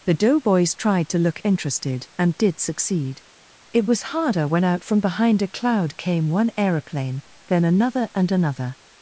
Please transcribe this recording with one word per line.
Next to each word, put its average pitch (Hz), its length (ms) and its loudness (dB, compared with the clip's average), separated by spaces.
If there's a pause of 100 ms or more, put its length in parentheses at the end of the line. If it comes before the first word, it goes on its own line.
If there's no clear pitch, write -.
The 180 100 2
doughboys 208 580 2
tried 185 360 0
to 175 100 0
look 170 240 0
interested 143 640 -2 (100)
and 175 200 0
did 202 220 0
succeed. 147 640 -4 (520)
It 233 120 2
was 226 300 -2
harder 240 320 0
when 170 180 2
out 175 200 0
from 214 160 2
behind 202 420 0
a 196 60 -2
cloud 208 480 -2
came 165 340 0
one 214 260 0
aeroplane, 143 680 -2 (260)
then 175 160 2
another 220 500 2
and 185 160 0
another. 143 460 -2 (260)